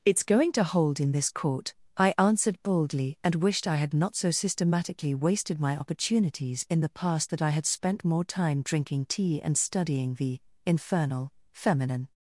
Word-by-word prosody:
"It's 200 -3 +5
going 260 +11 +4
to 225 - +3
hold 155 -5 +1
in 140 -1 +1
this 145 -1 +2
court," 135 -4 -4 0.2
I 190 0 +5
answered 205 -1 +4
boldly, 150 -7 -1
and 175 -1 +2
wished 195 +4 +1
I 160 - +1
had 150 0 -1
not 180 +8 +1
so 180 - +1
systematically 175 -3 0
wasted 170 +4 0
my 140 -1 0
opportunities 150 - -1
in 170 -2 +2
the 155 - -1
past 165 -2 -2
that 165 -1 -3
I 155 - +2
had 155 0 -1
spent 185 +2 0
more 170 +1 +1
time 160 -7 -1
drinking 140 -2 -2
tea 170 -6 -1
and 150 -2 -1
studying 140 -10 0
the 130 0 -4 0.2
"infernal 150 -6 -1 0.2
feminine." 130 -1 -1
160 Hz, 175 wpm, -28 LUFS, 140-185 Hz, 0.2 s, It's